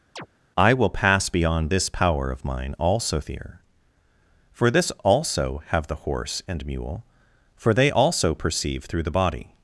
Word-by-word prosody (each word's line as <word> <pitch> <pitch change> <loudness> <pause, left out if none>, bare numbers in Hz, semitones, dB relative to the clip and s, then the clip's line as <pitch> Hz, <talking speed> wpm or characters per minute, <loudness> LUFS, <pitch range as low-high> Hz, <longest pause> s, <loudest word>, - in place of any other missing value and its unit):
I 115 - +7
will 130 -3 +3
pass 95 -1 +3
beyond 80 -3 0
this 95 -1 +1
power 75 -7 0
of 65 - -9
mine 65 +1 -6
also; - - 0
fear - - -11 0.9
for 120 - +2
this 175 +6 +3
also 80 - +1
have 80 -3 -1
the - - -6
horse - - -5
and 80 -7 -8
mule, 65 -3 -9 0.5
for 115 - +2
they 130 +5 +5
also - - +3
perceive 65 -3 -3
through 85 - -5
the - - -5
body. 95 -3 -1
85 Hz, 155 wpm, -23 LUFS, 70-100 Hz, 0.9 s, I